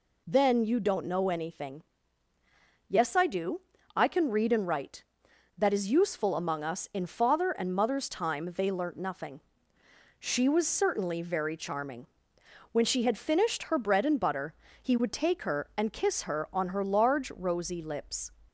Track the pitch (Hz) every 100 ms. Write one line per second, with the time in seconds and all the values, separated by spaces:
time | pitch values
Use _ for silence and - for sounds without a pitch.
0 | _ _ - 254 277 240 220 240 196 190
1 | 147 180 190 170 165 - 143 143 _ _
2 | _ _ _ _ _ _ _ _ _ 202
3 | 240 370 359 190 165 330 _ _ _ -
4 | 240 370 302 214 226 226 180 151 - -
5 | _ _ _ _ _ - 202 202 196 285
6 | 403 - 202 156 170 156 151 170 - 196
7 | 175 - 240 311 370 - 185 185 226 269
8 | - - 170 147 175 175 196 185 175 147
9 | 190 180 156 135 _ _ _ _ _ _
10 | _ _ - - 254 320 311 - 381 240
11 | 180 170 170 165 151 165 - 143 143 120
12 | - _ _ _ _ - - 226 233 262
13 | 240 208 - 311 453 - - 311 202 196
14 | 269 285 170 139 147 _ - - - 240
15 | 240 - 320 349 196 147 - - 214 -
16 | 403 - - 151 156 185 180 196 196 202
17 | 233 285 254 - 180 175 170 175 156 147
18 | - - - - -